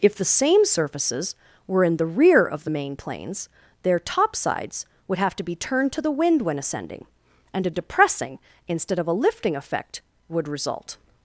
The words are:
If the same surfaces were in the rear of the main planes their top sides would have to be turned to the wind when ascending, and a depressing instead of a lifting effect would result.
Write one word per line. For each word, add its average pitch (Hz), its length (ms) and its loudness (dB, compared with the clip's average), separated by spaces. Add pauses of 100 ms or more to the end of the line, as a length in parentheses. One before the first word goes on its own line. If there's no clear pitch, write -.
If 202 140 4
the 190 100 -2
same 370 400 4
surfaces 143 680 -2 (320)
were 185 160 4
in 165 140 4
the 160 100 0
rear 247 360 6
of 147 200 -6
the 160 80 -6
main 143 260 -4
planes 127 540 -10 (340)
their 180 160 2
top - 380 0
sides - 500 -6 (220)
would 180 100 -2
have 190 180 0
to 185 80 -8
be 170 120 -6
turned 262 360 0
to - 100 -6
the 302 100 0
wind 311 300 2
when 156 160 -2
ascending, 107 480 -8 (480)
and 190 120 0
a 180 40 2
depressing 156 720 0 (280)
instead 170 300 0
of 165 100 0
a 165 60 2
lifting 214 420 0
effect - 460 -8 (260)
would 160 220 -4
result. - 480 -6 (260)